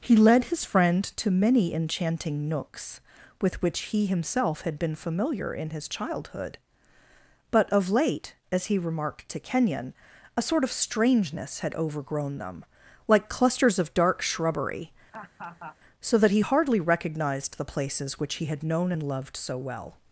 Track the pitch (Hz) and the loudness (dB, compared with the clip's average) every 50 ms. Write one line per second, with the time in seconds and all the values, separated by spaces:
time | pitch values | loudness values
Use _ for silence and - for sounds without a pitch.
0 | - - 240 220 214 214 233 254 247 - 339 - - - - 196 175 175 175 185 | 6 8 8 10 10 10 8 6 4 0 -6 -6 -6 0 2 4 4 4 2 0
1 | 196 - _ - - 214 185 185 196 226 262 247 180 170 - 165 160 156 - - | -2 -4 _ -4 -2 0 2 4 4 4 4 4 2 2 0 -2 -2 -2 -4 -4
2 | 175 160 165 160 - 165 147 147 147 151 160 143 - _ - - - - - - | -2 -2 -2 -2 -4 -4 -4 -2 -2 -2 -4 -4 -6 _ -14 -16 -14 -14 -16 -18
3 | _ _ - - - - _ _ - 185 - - - 175 - - - - - 208 | _ _ -20 -20 -20 -20 _ _ -2 -2 0 2 -2 0 0 -2 -6 -2 0 0
4 | 208 180 190 170 160 - - 247 254 175 151 - - 170 151 147 170 160 156 - | 0 2 0 -2 -2 -2 -2 0 0 0 -2 -2 -6 -8 -4 -2 -4 -4 -4 -4
5 | - 170 165 175 220 320 277 190 - 131 - 95 160 156 156 151 - - - - | -6 -4 -2 -2 -2 -2 -2 -4 -4 -6 -6 -6 -6 -6 -8 -10 -8 -10 -8 -8
6 | 214 277 302 - 143 - - 104 92 80 - _ _ _ _ _ _ _ _ _ | -6 -6 -6 -8 -8 -8 -10 -8 -8 -8 -10 _ _ _ _ _ _ _ _ _
7 | _ _ _ _ _ _ _ _ _ _ - 220 202 - 214 202 185 180 196 247 | _ _ _ _ _ _ _ _ _ _ 2 2 4 4 2 0 2 2 2 2
8 | 320 262 156 - - - - _ _ _ - 185 - - 208 190 170 165 165 160 | 2 2 -2 -4 -8 -14 -20 _ _ _ -4 -4 0 0 -2 0 0 -2 -4 -4
9 | 151 147 - - - - - 147 - - - 254 254 202 135 - - 254 - _ | -4 -6 -6 -10 -16 -12 -12 -12 -8 -2 2 2 2 2 0 -2 -6 -8 -12 _
10 | - - - - - - _ 240 233 - 330 320 262 240 - - - - - 214 | -20 -20 -20 -20 -20 -6 _ -4 -2 0 2 2 2 0 -2 -6 -6 -4 0 2
11 | 226 254 262 226 190 139 151 - 110 - - - - 156 - - 165 156 147 151 | 4 4 4 4 2 0 -4 -8 -10 -10 -8 -6 -6 -4 -2 -2 -4 -2 -4 -6
12 | 139 - 151 147 147 139 143 139 98 92 90 82 - _ _ _ _ - - _ | -6 -4 -4 -4 -4 -4 -6 -8 -8 -10 -12 -12 -18 _ _ _ _ -20 -20 _
13 | _ - 214 208 - - - - 247 254 - - 269 240 185 - 170 - _ - | _ 4 4 4 4 -2 0 2 2 2 4 4 4 4 4 2 -2 0 _ 2
14 | 170 180 - - - - - - 165 165 156 151 135 - - - 165 - _ - | 2 2 2 -2 -4 -6 -4 -2 -2 -2 -2 -2 -4 -4 -6 -8 -10 -12 _ -20
15 | - _ - 220 175 - _ _ 196 170 170 _ 170 156 - _ _ - _ _ | -20 _ -18 -18 -18 -18 _ _ -18 -18 -16 _ -18 -18 -18 _ _ -20 _ _
16 | - - 247 220 214 208 196 214 202 - 269 302 330 277 240 202 156 170 170 170 | -2 2 4 6 6 6 4 2 2 4 2 2 2 2 2 2 4 2 2 2
17 | - 165 156 160 156 143 135 135 - - - - 143 - - 147 139 139 - - | 0 -6 -4 -2 -2 -2 -2 -4 -6 -10 -8 -8 -8 -6 -4 -4 -4 -4 -6 -6
18 | 143 139 - - 151 139 - - 165 143 156 139 156 156 165 165 180 180 175 160 | -8 -8 -4 -6 -6 -6 -4 -6 -4 -4 -4 -4 -2 -2 -2 0 0 0 -2 -2
19 | 151 139 135 135 131 - - - - - 131 127 135 131 120 107 85 73 - _ | -2 -4 -4 -4 -6 -10 -12 -12 -8 -8 -8 -6 -6 -8 -8 -10 -12 -14 -18 _
20 | _ _ | _ _